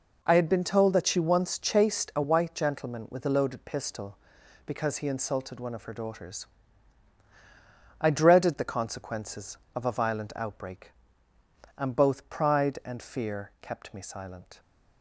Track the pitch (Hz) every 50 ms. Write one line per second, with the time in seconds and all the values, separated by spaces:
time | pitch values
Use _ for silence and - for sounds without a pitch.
0 | _ _ _ _ _ - 170 175 170 156 185 180 180 - - 202 196 196 180 185
1 | - - - 180 160 160 175 180 185 - - - - - - 208 208 220 - -
2 | - - _ 147 139 139 160 165 170 165 _ - 160 147 143 - - 123 120 113
3 | 110 - - 131 - 147 139 139 139 131 139 - _ - - 143 - - - -
4 | 101 98 101 _ _ _ _ _ _ - - _ _ - 143 - 156 147 131 -
5 | 147 143 135 131 - - 135 135 131 - 127 117 123 123 117 110 - - 110 113
6 | 113 110 107 - 95 87 101 - - _ _ _ _ _ _ _ _ _ _ _
7 | _ _ _ _ _ _ _ - - - - - _ - _ _ _ - - -
8 | - 160 147 156 156 165 175 180 180 175 143 - 127 - - 123 117 113 - -
9 | - - 117 110 107 - - 110 101 - - _ _ _ _ 123 117 123 110 -
10 | 117 113 113 107 107 104 - - 113 107 - _ 107 92 92 _ - - _ _
11 | _ _ _ _ _ _ _ _ _ _ _ _ - _ _ - 139 131 120 143
12 | 143 139 131 - _ _ - - 160 147 147 143 143 143 135 - _ - 123 120
13 | - - - 135 117 107 104 101 101 - _ _ - - - _ - - - 98
14 | - - - 101 95 92 92 90 87 _ - - _ _ _ _ _ _ _ _